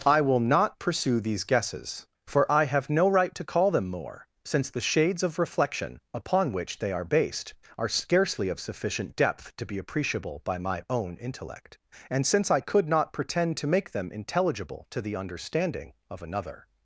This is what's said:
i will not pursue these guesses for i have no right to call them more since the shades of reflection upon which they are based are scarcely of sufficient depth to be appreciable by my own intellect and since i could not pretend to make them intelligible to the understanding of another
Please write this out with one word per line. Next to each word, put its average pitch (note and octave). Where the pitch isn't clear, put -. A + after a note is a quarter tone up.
i D3
will C3+
not D3
pursue C3+
these G#2
guesses -
for -
i D3+
have C#3+
no D#3+
right F#3+
to -
call F3
them B2
more E2+
since -
the B2
shades E3+
of E3+
reflection C#3+
upon D#3+
which F2
they G#2
are F2+
based G2+
are -
scarcely E3+
of E2+
sufficient -
depth -
to A2+
be G2
appreciable F#2
by F#2
my F2+
own G2+
intellect -
and C3+
since G3+
i D3+
could G3
not D#3
pretend E3
to D3
make F#3
them F#3+
intelligible G#2+
to B2
the G#2
understanding F#2+
of F2+
another E2